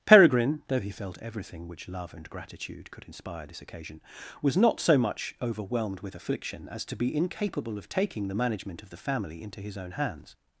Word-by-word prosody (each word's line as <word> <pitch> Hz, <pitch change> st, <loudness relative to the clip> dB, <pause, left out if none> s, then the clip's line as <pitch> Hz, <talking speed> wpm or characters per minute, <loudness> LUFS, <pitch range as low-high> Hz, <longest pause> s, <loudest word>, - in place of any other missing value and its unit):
Peregrine, 150 Hz, -, +10 dB
though 130 Hz, -1 st, +2 dB
he 100 Hz, -, -6 dB
felt 100 Hz, -3 st, -8 dB
everything 100 Hz, -7 st, -9 dB
which 85 Hz, -3 st, -11 dB
love 90 Hz, -2 st, -8 dB
and 80 Hz, -1 st, -13 dB
gratitude -, -, -10 dB
could -, -, -14 dB
inspire -, -, -10 dB
this -, -, -12 dB
occasion, 80 Hz, -1 st, -12 dB, 0.4 s
was 145 Hz, +3 st, +3 dB
not 230 Hz, +4 st, +6 dB
so 160 Hz, -4 st, +7 dB
much 120 Hz, -5 st, -1 dB
overwhelmed 110 Hz, -3 st, -2 dB
with 100 Hz, -2 st, -8 dB
affliction 90 Hz, -, -5 dB
as -, -, -5 dB
to -, -, -6 dB
be 125 Hz, +4 st, -1 dB
incapable 155 Hz, -, -1 dB
of 100 Hz, -, -11 dB
taking 180 Hz, -, -1 dB
the 95 Hz, -, -4 dB
management 105 Hz, -6 st, -2 dB
of -, -, -18 dB
the -, -, -13 dB
family 80 Hz, +1 st, -3 dB
into 100 Hz, 0 st, -10 dB
his 100 Hz, 0 st, -8 dB
own 90 Hz, -2 st, -8 dB
hands. 115 Hz, -, -4 dB
105 Hz, 200 wpm, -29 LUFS, 90-130 Hz, 0.4 s, Peregrine